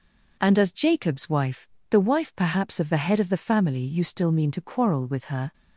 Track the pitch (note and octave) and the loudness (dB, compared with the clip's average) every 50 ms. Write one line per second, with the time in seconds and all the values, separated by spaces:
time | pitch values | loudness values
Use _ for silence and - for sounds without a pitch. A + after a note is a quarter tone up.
0 | _ _ _ _ _ _ _ _ G3 G3 G3+ G#3 G3+ F3+ - - - D#4+ E4+ - | _ _ _ _ _ _ _ _ 2 4 6 4 4 2 0 0 2 2 2 2
1 | - F3 C3+ - - - D#3 D3 C3+ C3 B2+ - - _ - - _ _ - G#3 | 0 -4 -4 -4 -4 -2 -2 0 0 -2 -4 -8 -14 _ -20 -20 _ _ 2 2
2 | F#3+ A3 C#4 D#4+ D#4 - _ - F#3 D#3+ D#3+ F#3+ G3 - - - D#3+ D3+ E3+ D3+ | 4 4 0 0 -2 -4 _ -2 -2 0 0 -2 -2 -2 -2 -4 -2 0 0 -2
3 | C#3+ E3+ G#3 G#3+ G#3 F3+ G3 - - - A3 G#3+ G3 D#3 C3 B2+ B2+ C3+ D#3 F3 | 0 0 0 0 0 -2 -2 -4 -2 0 0 2 2 0 0 -2 -4 -4 -2 -2
4 | E3+ - - - F3+ E3 D#3+ D#3+ D3+ D3 - F#3 - - - - B3 G#3+ D#3+ C3+ | -2 -2 -2 -2 0 2 2 2 0 0 -2 -4 -10 -8 -2 0 0 2 2 0
5 | B2+ B2 C3+ C3 - - C#3 C3 C3 C#3+ _ _ _ _ _ | -2 -4 -4 -6 -6 -6 -6 -6 -6 -8 _ _ _ _ _